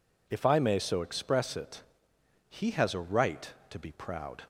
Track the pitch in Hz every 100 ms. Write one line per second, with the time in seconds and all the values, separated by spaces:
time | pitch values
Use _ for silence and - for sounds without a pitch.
0 | _ _ _ 110 131 156 123 98 - 95
1 | 85 - - 131 - - 73 - - _
2 | _ _ _ _ _ - 226 214 110 92
3 | 85 107 120 76 - - _ - 82 -
4 | - 82 71 62